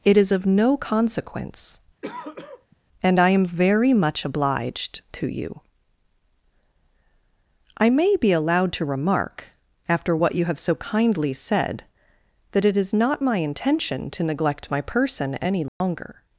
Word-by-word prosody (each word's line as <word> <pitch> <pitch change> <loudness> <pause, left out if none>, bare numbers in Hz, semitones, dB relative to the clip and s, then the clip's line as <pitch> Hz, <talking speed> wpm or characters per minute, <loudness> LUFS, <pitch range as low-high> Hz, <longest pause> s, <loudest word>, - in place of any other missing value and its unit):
It 200 +1 +6
is 200 -1 +5
of 195 0 +1
no 220 +8 +4
consequence, 225 -2 -3 1.2
and 185 0 +4
I 180 - +7
am 190 0 +4
very 195 +8 +3
much 155 - +1
obliged 140 -1 -3
to - - -5
you. - - -8 2.2
I 220 +2 +4
may 360 +10 +4
be 220 - +3
allowed 170 +2 +1
to 165 - -3
remark, 140 +7 -2 0.4
after 170 0 +1
what 165 +1 +1
you 175 -1 +1
have 170 -4 -3
so 170 - +1
kindly 215 -11 0
said, 130 - -2 0.7
that 200 0 +2
it 205 -1 +3
is 195 +1 +1
not 240 +7 +1
my 250 -7 +1
intention 245 - -2
to 175 - -4
neglect 150 -2 -3
my 140 0 -1
person 155 - -1
any 180 -2 -2
longer." 175 +4 -6
185 Hz, 140 wpm, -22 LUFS, 160-220 Hz, 2.2 s, I